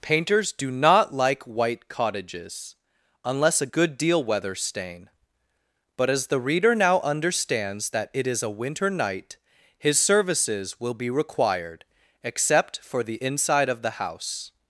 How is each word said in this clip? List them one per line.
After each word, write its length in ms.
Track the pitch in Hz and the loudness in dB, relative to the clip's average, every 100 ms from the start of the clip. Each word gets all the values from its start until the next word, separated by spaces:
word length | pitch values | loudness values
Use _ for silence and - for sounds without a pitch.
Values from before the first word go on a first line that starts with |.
Painters 500 | - 156 170 208 196 | 0 0 2 0 0
do 200 | - 135 | -6 -6
not 420 | 127 156 190 - | 4 6 6 4
like 300 | 135 131 139 | 0 0 0
white 440 | 127 110 117 120 _ | -6 -2 0 -2 _
cottages, 880 | - 113 101 92 87 87 - - - _ _ _ _ | -2 -2 -2 -8 -12 -12 -14 -16 -20 _ _ _ _
unless 380 | 127 135 151 - | -6 2 2 2
a 60 | |
good 320 | 131 156 170 131 | 0 0 0 0
deal 260 | 160 170 | 0 0
weather 320 | 113 104 98 | 0 -2 -2
stain; 540 | 95 - 104 92 87 87 _ _ _ _ _ _ _ _ - | -6 -8 -8 -10 -14 -20 _ _ _ _ _ _ _ _ -2
but 120 | 127 | 0
as 180 | 135 - | 0 0
the 120 | 139 | -2
reader 360 | 123 170 220 | 0 4 4
now 260 | 226 185 185 | 4 4 4
understands 880 | 147 151 170 - - 123 101 101 - | 0 -2 -2 -2 -2 -2 -2 -6 -4
that 200 | 113 104 | -4 -4
it 140 | 135 127 | -2 -2
is 140 | 120 | -2
a 80 | 113 | -4
winter 400 | 104 127 156 196 | -6 -8 -2 -2
night, 480 | 185 107 95 - - _ _ _ _ | 0 -2 -4 -12 -20 _ _ _ _
his 220 | 147 147 | 2 4
services 800 | - 202 185 156 - 104 95 - | 4 4 2 0 -2 -2 -6 -6
will 140 | 120 | -6
be 180 | 117 123 | -4 -2
required 760 | 131 151 - 113 90 85 82 - _ _ _ | -2 -2 0 0 0 -6 -14 -20 _ _ _
except 560 | 120 - - 151 - - | -8 -2 4 4 2 -10
for 240 | - 127 | -4 -4
the 200 | 113 113 | -2 -4
inside 460 | 131 143 - 143 135 | -4 -2 2 2 2
of 140 | 120 | 0
the 100 | 113 | -4
house. 600 | - 92 82 - - - _ | -4 -6 -6 -10 -10 -12 _